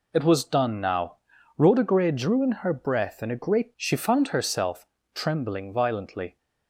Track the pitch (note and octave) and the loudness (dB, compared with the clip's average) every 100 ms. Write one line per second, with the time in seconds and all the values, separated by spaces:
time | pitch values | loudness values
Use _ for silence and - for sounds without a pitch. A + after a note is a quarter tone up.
0 | _ D#3+ D3+ D#3 - C#3+ B2+ G#2 F#2+ F2+ | _ 0 4 4 2 0 0 -2 -2 -2
1 | E2+ - _ _ _ - D#3 B3+ G3 F#3+ | -4 -10 _ _ _ 4 4 6 2 2
2 | F3 C3+ C3+ B3+ C4+ A3 F#3 C#3+ - B2 | 2 0 0 0 0 -2 -4 -4 -2 -2
3 | G2 - A2+ A#2+ - A3 A#3 _ - - | -2 -6 -8 -6 -2 -2 -2 _ -4 -2
4 | - C4 C#4 C#3 - - F#2 F2 _ _ | 0 0 2 -2 -2 -2 -4 -6 _ _
5 | _ - - D#3 A2 G2 G2 A2 A#2+ A2 | _ -6 -4 -4 -4 -6 -6 -2 0 -2
6 | F#2+ - F2+ _ _ _ | -8 -8 -10 _ _ _